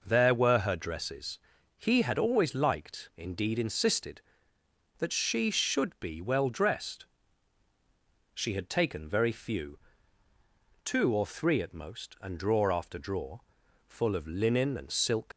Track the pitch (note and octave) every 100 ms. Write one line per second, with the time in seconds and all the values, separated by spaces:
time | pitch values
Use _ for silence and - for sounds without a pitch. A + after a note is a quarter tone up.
0 | - A#2 B2 A#2+ B2 A#2+ G2 F2 E2+ E2
1 | - C#2 - - _ _ _ _ - B3
2 | C#3 A#2 A3+ B3 E3 C3+ C#3+ E2+ - -
3 | - - F2 F2+ G#2+ A2+ A2 - A3+ -
4 | - - _ _ _ _ _ _ _ _
5 | E3+ - - A#2 A3 - - - A#3 _
6 | F2 D#2+ F#2+ C3 C3+ - G3+ - - -
7 | - _ _ _ _ _ _ _ _ _
8 | _ _ _ - A#2+ G2 F#2 - E3 D#2
9 | D#2 G#2 A#2 A2 - G2+ D2 C#2+ _ _
10 | _ _ _ _ _ _ _ _ - C4
11 | E3+ G#2 G2 - E3 C#3 E2 E2 D2+ -
12 | - - F#2+ E2+ F#2+ A2 G2+ F2 - F2
13 | F2 G2 C2+ F2 _ _ _ _ _ -
14 | A#2 F#2+ D#2 F2 A2 B2 C#3 A2+ C2+ -
15 | - A2 -